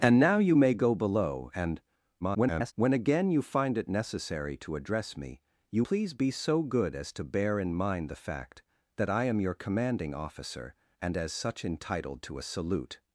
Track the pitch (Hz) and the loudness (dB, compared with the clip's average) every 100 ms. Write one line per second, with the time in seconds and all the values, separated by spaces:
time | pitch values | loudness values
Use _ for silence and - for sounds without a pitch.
0 | 123 120 156 208 190 147 131 110 120 104 | 8 8 8 6 6 6 6 4 2 2
1 | 104 104 85 65 62 90 85 80 _ _ | 2 2 0 -2 -8 -4 -2 -4 _ _
2 | _ _ 90 98 127 82 117 - 123 135 | _ _ -2 0 0 0 -4 0 2 2
3 | 113 151 190 156 - 139 135 113 92 98 | 2 2 2 0 0 0 0 -2 -2 -2
4 | - 90 - 80 73 67 - 76 71 110 | -2 -8 -6 -4 -4 -8 -6 -6 -2 -4
5 | - - 67 64 _ _ _ 110 120 202 | -4 -10 -12 -14 _ _ _ 0 0 0
6 | 208 127 135 - - 160 147 120 87 69 | -2 -2 -2 0 0 0 2 0 0 -2
7 | 73 - 73 98 104 104 90 87 98 92 | -10 -8 -4 -2 0 0 0 0 0 -2
8 | 76 73 - 71 62 - _ _ _ - | -4 -8 -8 -8 -10 -18 _ _ _ -4
9 | 101 104 127 107 95 90 - 101 123 113 | 0 0 0 0 0 -2 -4 -2 0 -2
10 | 78 69 78 - - - 62 _ _ _ | -4 -6 -10 -10 -12 -12 -14 _ _ _
11 | 90 87 80 - 117 - - 80 - 90 | -4 -2 -4 -4 -6 -4 -4 -4 -4 -4
12 | 67 67 - 69 - - 85 92 62 - | -4 -10 -10 -10 -8 -6 -2 -2 -2 -16
13 | _ | _